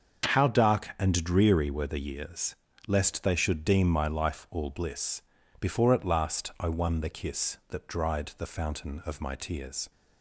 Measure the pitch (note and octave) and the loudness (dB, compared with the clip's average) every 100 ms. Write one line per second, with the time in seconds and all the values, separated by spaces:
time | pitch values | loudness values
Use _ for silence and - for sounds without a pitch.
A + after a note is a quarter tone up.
0 | _ _ - C3+ C#3 A2 A2 G#2+ - - | _ _ 0 4 4 6 6 4 -2 -2
1 | G2 F2+ E2+ F2+ G#2+ F2 D2 C#2+ C#2+ D2+ | 2 2 2 4 6 6 2 -2 -4 -4
2 | C#2+ C#2 D#2 - - - _ _ - G2+ | -6 -8 -12 -8 -10 -10 _ _ 0 0
3 | F#2+ - G2 F2+ - E2 D#2 G2 F2+ D#2 | 0 0 0 0 0 0 2 4 4 2
4 | D2+ D#2 D#2 - - E2+ D2 C#2 E2+ - | 0 0 -2 -2 -10 -6 -6 -6 -6 -6
5 | - - _ _ _ - F#2 - A#2+ B2+ | -8 -10 _ _ _ -6 -4 2 4 4
6 | F#2+ E2 D#2 - - - E2+ E2 E2+ E2 | 2 0 0 -6 -10 -6 -4 0 0 0
7 | D#2+ - D#2+ - - - _ - - F2 | -4 -6 -8 -6 -8 -8 _ -12 -8 -4
8 | D#2+ D2+ D2 - E2 - D#2 D2 D2 D2+ | -2 -2 -6 -10 -10 -4 -6 -6 -8 -8
9 | D#2+ D2 C#2 C#2+ - E2 C2 - - _ | -8 -8 -8 -8 -8 -8 -8 -10 -12 _
10 | _ _ | _ _